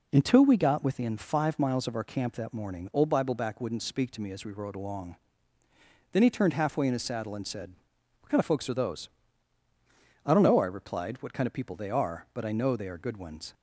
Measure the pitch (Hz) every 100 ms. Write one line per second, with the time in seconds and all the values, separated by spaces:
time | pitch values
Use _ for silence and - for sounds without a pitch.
0 | _ 143 - 247 277 220 156 147 135 -
1 | 120 107 - 151 156 151 139 131 123 117
2 | - - 123 - 113 113 104 90 92 143
3 | 156 147 131 123 113 - 117 113 - -
4 | 127 - 101 95 107 101 101 98 98 101
5 | 87 90 _ _ _ _ _ _ _ _
6 | _ 190 240 - 190 151 151 - 135 120
7 | - 117 110 104 98 107 90 90 _ _
8 | _ _ - 294 - 151 - 123 113 76
9 | - _ _ _ _ _ _ _ _ _
10 | _ _ - 180 175 220 92 95 - 92
11 | 90 127 123 - 123 - 123 90 101 123
12 | 95 85 - - 107 110 135 117 95 87
13 | 123 110 85 78 - _